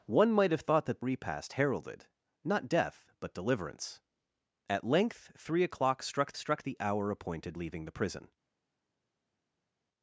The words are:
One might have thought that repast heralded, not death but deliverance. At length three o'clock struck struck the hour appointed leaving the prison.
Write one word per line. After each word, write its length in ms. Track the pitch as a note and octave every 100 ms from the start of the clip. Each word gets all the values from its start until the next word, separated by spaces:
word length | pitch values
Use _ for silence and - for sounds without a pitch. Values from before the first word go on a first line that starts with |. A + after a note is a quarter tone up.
One 260 | - B2 A3+
might 200 | G#3+ G3
have 100 | D#3
thought 240 | - D#3 C3+
that 140 | A2+
repast 520 | B2+ C3 - D2+ -
heralded, 560 | - C#3 G2 - - - _ _ _
not 240 | D3+ G#3 A#2+
death 400 | D#3+ D#2 - _ _
but 140 | F2
deliverance. 680 | - G2 B2 D#2 - - - _ _ _ _ _ _ -
At 160 | G2+
length 480 | G#2+ D#3 A3+ - - -
three 280 | - E3
o'clock 380 | F3+ - C3 C3
struck 280 | - - C#3
struck 260 | - - D3+
the 140 | - E2
hour 320 | G2+ G#2 G2+
appointed 460 | G2 - E2 F2+
leaving 320 | E2+ E2 E2
the 80 | D#2+
prison. 380 | - G2 - - _ _ _ _ _ _ _ _ _ _ _ _ _ _ _ _ _